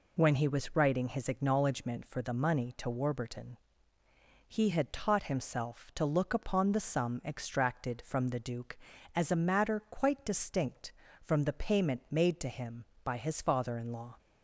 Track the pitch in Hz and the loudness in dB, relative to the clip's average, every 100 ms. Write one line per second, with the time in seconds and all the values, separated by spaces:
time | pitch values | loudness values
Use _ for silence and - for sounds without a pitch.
0 | _ - 156 139 147 139 - 165 143 127 | _ 4 6 6 2 0 0 4 4 4
1 | 127 135 123 127 139 135 143 131 - 117 | -2 -2 -4 -2 2 4 2 0 -4 -6
2 | - 131 120 120 151 156 120 - 123 120 | -6 -6 -2 0 2 2 0 -4 -4 -2
3 | 143 131 113 - 117 120 _ _ _ _ | -2 -2 -6 -8 -14 -16 _ _ _ _
4 | _ _ _ - _ - 214 165 139 - | _ _ _ -20 _ 0 2 2 -2 -2
5 | - 208 - 135 - 127 117 - - - | 0 0 2 -4 -2 -4 -4 -8 -16 -2
6 | 151 160 190 220 - 185 196 208 - 143 | 0 2 0 -2 0 2 2 2 0 -2
7 | 120 120 160 - - - 127 - 127 117 | -2 -4 -6 -8 -4 0 0 0 -6 -6
8 | - 135 127 123 120 120 123 - - - | -4 -2 0 -2 -6 -8 -10 -16 -18 -20
9 | - - 160 165 175 190 214 214 - - | -6 -2 0 2 2 2 2 -2 -6 0
10 | 269 285 - 196 - 190 131 - - - | 0 0 -2 -2 -2 -2 -2 -6 -18 -18
11 | - - - 151 143 - - 208 180 123 | -20 -20 0 2 2 -2 0 2 2 -2
12 | _ 151 175 165 131 - 120 117 - - | _ 2 2 2 -8 -6 -8 -10 -16 -8
13 | - 123 - - - 131 123 117 117 117 | -6 -4 -4 -2 0 0 0 -4 -6 -8
14 | 120 117 _ _ | -10 -16 _ _